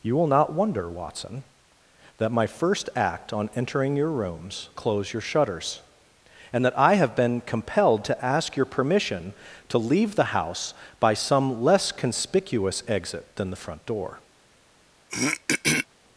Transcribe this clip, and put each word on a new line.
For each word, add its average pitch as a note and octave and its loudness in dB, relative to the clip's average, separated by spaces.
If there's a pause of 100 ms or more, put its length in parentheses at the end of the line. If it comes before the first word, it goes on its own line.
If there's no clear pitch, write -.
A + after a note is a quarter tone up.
You A2+ 0
will E3 4
not C#3+ 4
wonder, D#3 0
Watson, F2 -10 (720)
that A2+ 0
my A2+ 4
first - -2
act F#2 -2
on G#2+ -2
entering C3+ -2
your D3 0
rooms F#2 -6
close G#2 -2
your A2+ -4
shutters, G#2+ -2 (720)
and B2 2
that B2+ 2
I D3+ 6
have D#3 2
been A#2+ 2
compelled A#2 2
to - -4
ask C#3+ 0
your C3+ 2
permission B2+ 0 (340)
to B2+ 0
leave F3 2
the C3+ 2
house F2 -2 (260)
by A2 6
some C3+ 0
less F3+ 4
conspicuous A#2 -2
exit - -6
than F#2+ -4
the F#2 -8
front - -14
door." G#2+ -6 (2000)